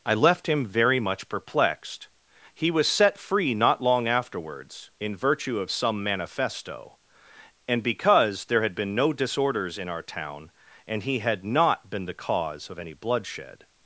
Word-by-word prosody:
"I 110 - +3
left 170 +13 +4
him 150 -4 +1
very 115 +5 +3
much 95 -4 -4
perplexed. - - -2 0.5
He 165 +2 0
was 155 -3 +3
set 205 -1 +5
free 200 -8 0
not 115 +3 +3
long 125 -1 +3
afterwards, 120 -10 -4
in 105 0 -5
virtue 95 - 0
of - - -4
some 105 -3 -1
manifesto, 95 -5 -5 0.7
and 120 -2 0
because 115 - +3
there 115 -2 +2
had 110 -5 -1
been 100 -1 -4
no 145 +6 +3
disorders 135 - -1
in 95 -3 -7
our 85 -1 -6
town 75 -1 -10 0.4
and 110 -1 -4
he 135 -1 -1
had 110 -4 -2
not 150 -1 +2
been 95 -2 -6
the 90 - -7
cause - - -4
of - - -12
any 85 -2 -11
bloodshed. 115 - -5
115 Hz, 165 wpm, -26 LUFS, 95-130 Hz, 0.7 s, set